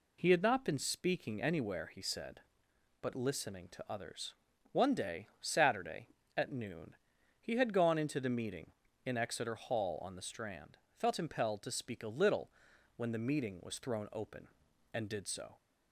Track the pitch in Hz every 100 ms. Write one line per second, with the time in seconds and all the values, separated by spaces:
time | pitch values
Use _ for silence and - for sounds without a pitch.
0 | _ - 175 180 214 262 262 143 - -
1 | 175 180 - 107 139 170 107 87 87 -
2 | - - 65 - _ _ _ _ _ _
3 | 127 131 123 139 - 95 87 - - 107
4 | 82 - - - _ _ _ 160 269 208
5 | 98 85 107 _ - 170 147 107 82 82
6 | - _ _ - 139 135 104 82 - -
7 | _ _ _ _ - 233 254 190 170 160
8 | 151 147 127 120 113 87 - _ _ _
9 | - 120 117 - 117 113 - 117 92 80
10 | 92 90 - - 110 82 76 - _ _
11 | 233 226 160 - 117 104 131 - - 113
12 | 110 117 202 113 - _ - - _ -
13 | 117 113 117 147 113 92 - - 135 110
14 | 104 107 104 - - _ _ _ _ 117
15 | 107 107 - - 53 - _ _ _